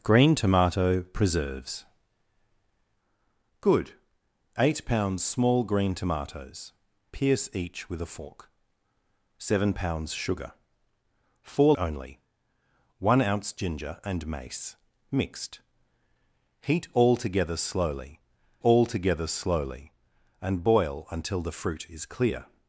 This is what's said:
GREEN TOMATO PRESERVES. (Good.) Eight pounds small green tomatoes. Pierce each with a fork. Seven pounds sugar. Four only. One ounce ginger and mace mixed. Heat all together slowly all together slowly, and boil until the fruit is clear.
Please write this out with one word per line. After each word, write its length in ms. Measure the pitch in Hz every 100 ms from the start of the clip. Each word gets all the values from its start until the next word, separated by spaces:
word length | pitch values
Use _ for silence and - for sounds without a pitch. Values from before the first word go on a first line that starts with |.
GREEN 300 | - 110 147
TOMATO 680 | 156 101 95 90 98 92 92
PRESERVES. 800 | 90 - 101 82 71 67 65 - - _ _ _ _ _ _ _ _ _ _ _ _ _ _ _ _ _
(Good.) 320 | 208 131 - - _ _ _ _ _ -
Eight 260 | 135 156 -
pounds 360 | 117 101 92
small 400 | - - 123 123
green 300 | 104 101 98
tomatoes. 800 | 90 92 78 69 73 67 - - _ _ _ _
Pierce 400 | - 139 135 -
each 340 | 98 87 - -
with 140 | 82
a 60 | 85
fork. 420 | - 73 - - _ _ _ _ _ _ _ _ _
Seven 360 | - 104 101
pounds 380 | 92 90 80 78
sugar. 420 | - - 76 69 - _ _ _ _ _ _ _ _
Four 320 | - - 147
only. 460 | 143 87 73 65 69 _ _ _ _ _ _ _ _
One 220 | 95 127
ounce 320 | 104 104 -
ginger 460 | - 92 76 73 - 101
and 200 | 90 78
mace 500 | 73 62 - - - _ _ _
mixed. 500 | 135 101 - - - _ _ _ _ _ _ _ _ _ _
Heat 260 | - 165 -
all 240 | 123 120 120
together 400 | 110 92 82 82
slowly 640 | - 95 85 69 67 73 _ _ _ _
all 240 | 120 120 113
together 420 | 98 92 80 80
slowly, 640 | - 92 85 67 64 71 _ _ _ _ _
and 200 | 92 95
boil 440 | 90 113 78 71 -
until 320 | 82 - 95
the 160 | 82 -
fruit 320 | 95 76 -
is 160 | 80
clear. 400 | - - 127 65 - _